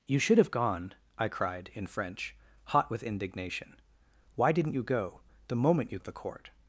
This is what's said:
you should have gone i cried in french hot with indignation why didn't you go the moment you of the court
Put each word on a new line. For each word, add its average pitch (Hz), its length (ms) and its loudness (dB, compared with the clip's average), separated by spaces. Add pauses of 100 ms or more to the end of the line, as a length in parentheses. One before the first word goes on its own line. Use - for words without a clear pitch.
you 139 100 0
should 220 220 6
have 196 100 4
gone 95 460 -2 (240)
i 113 80 2
cried 90 480 -4
in 104 100 -6
french 98 500 -8 (280)
hot - 260 2
with 113 140 -4
indignation 95 760 -6 (540)
why 123 180 4
didn't 156 220 0
you 131 100 -2
go 113 380 -2 (280)
the 123 80 -2
moment 135 360 2
you 95 80 -6
of 90 60 -10
the - 100 -12
court - 380 -10 (180)